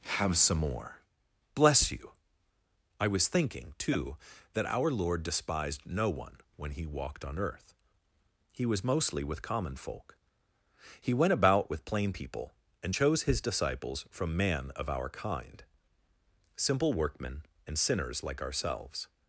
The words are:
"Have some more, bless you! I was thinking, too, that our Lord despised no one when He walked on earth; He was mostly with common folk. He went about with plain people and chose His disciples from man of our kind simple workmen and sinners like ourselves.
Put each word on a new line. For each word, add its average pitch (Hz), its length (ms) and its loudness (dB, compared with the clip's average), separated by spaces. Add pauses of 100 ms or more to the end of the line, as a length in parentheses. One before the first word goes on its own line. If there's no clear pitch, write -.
"Have 95 360 2
some 85 200 4
more, 62 440 -4 (520)
bless 147 380 6
you! - 220 -12 (880)
I 104 80 2
was 98 200 2
thinking, 143 500 -2
too, 98 400 0 (360)
that 110 120 0
our 131 240 0
Lord 87 320 2
despised 78 640 -4
no 107 240 0
one 65 280 -6 (180)
when 73 160 -6
He 78 180 -6
walked 69 380 -6
on 71 120 -6
earth; - 380 -6 (760)
He 123 120 -2
was 104 200 0
mostly 127 400 0
with 73 180 -4
common 92 320 -4
folk. - 420 -12 (840)
He 123 120 0
went 160 200 4
about 98 360 6
with - 160 -6
plain 101 280 0
people 64 420 -8 (300)
and 92 100 -2
chose 147 320 4
His 127 160 2
disciples 67 720 -2
from 82 240 -4
man 80 360 0
of 71 180 -6
our 65 200 -2
kind 62 540 -6 (960)
simple 143 340 2
workmen 73 520 -2 (220)
and 76 140 -4
sinners 73 420 0
like 71 200 -6
ourselves. 67 680 -6 (220)